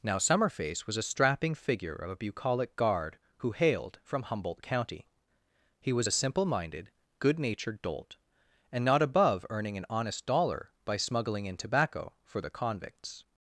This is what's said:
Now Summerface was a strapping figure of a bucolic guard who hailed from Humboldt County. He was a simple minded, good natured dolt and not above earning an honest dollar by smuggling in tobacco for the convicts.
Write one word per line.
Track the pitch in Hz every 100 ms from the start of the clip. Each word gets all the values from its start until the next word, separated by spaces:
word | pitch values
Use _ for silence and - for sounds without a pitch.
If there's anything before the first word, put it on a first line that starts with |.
Now | 110 95
Summerface | - 185 214 - 78 85 -
was | 110
a |
strapping | - - 135 139 160
figure | 156 - 117 87
of | 78 85
a |
bucolic | 92 104 - 131 123 123
guard | - 113 92 80 - _ _
who | 123
hailed | - 165 101 60 -
from | - 139
Humboldt | - 110 90 82
County. | - 127 113 80 - _ _ _ _ _ _ _
He | -
was | 120 110
a |
simple | - 135 185
minded, | 190 110 82 78 - _ _ _
good | 135 160
natured | 131 104 - 107
dolt | 90 76 - - _ _ _ _ _
and | 123
not | 123 143
above | 147 175 180 95 -
earning | 107 107 101
an | 90
honest | 113 113 - -
dollar | 139 165 80 - _
by | - 104
smuggling | - 117 113 104 98
in | 92
tobacco | 113 127 156 - - _
for | _ 104
the | -
convicts. | - 120 104 - _ - - _ _